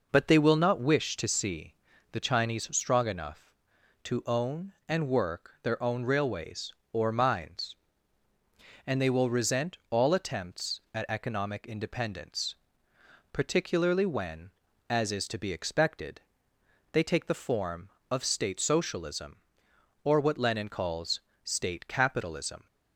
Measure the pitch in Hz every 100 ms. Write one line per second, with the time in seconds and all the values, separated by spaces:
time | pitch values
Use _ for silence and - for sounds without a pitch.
0 | _ 139 - 156 151 156 175 185 127 147
1 | - - 113 - 104 80 85 _ _ _
2 | _ 113 - 123 113 113 - - - 123
3 | 117 90 73 - _ _ _ _ _ _
4 | - 123 - 120 123 156 196 _ - 160
5 | 143 127 90 82 - _ 123 117 123 120
6 | 123 139 139 92 82 - - _ _ 113
7 | 110 113 127 101 78 85 - - _ _
8 | _ _ _ _ _ _ - - - 135
9 | 131 127 127 120 117 131 165 - _ 113
10 | 135 185 - 113 90 - - - _ 113
11 | - 110 127 107 101 104 - 107 104 123
12 | 113 87 - - - - _ _ _ _
13 | - - _ - 139 185 - 175 175 180
14 | 196 123 87 80 87 _ _ _ _ 117
15 | 107 101 - - 101 82 - - 156 -
16 | 73 - _ _ _ _ _ _ _ 156
17 | 160 170 - 165 - 117 90 85 92 _
18 | _ 131 - - 104 92 - 156 165 98
19 | 78 - 76 - _ _ _ _ _ _
20 | 143 151 143 151 120 110 104 - 90 82
21 | 82 - _ _ - - 90 87 - -
22 | 131 123 90 76 - - - _ _